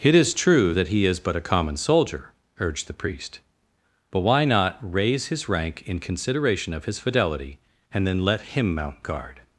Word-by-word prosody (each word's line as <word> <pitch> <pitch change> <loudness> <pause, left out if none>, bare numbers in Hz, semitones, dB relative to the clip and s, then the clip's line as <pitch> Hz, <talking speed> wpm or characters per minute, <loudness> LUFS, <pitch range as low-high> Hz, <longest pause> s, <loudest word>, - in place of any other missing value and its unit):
"It 145 +4 +7
is 170 0 +7
true 165 - +5
that 90 +1 +1
he 105 0 +1
is 90 -1 +2
but 90 -2 -2
a 85 - -3
common 85 -4 0
soldier," 75 - +1 0.3
urged - - -3
the - - -10
priest; - - -8 0.7
"but 95 - 0
why 130 +8 +4
not 95 -7 +3
raise 105 +7 0
his 155 -7 -5
rank 80 -4 -3
in 90 -2 -5
consideration 95 - -1
of 80 -1 -8
his 105 0 -5
fidelity, 75 - -1 0.3
and 95 -1 0
then 95 0 0
let 105 +2 +2
him 110 - -1
mount 75 -2 -7
guard?" - - -9
95 Hz, 190 wpm, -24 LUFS, 85-120 Hz, 0.7 s, It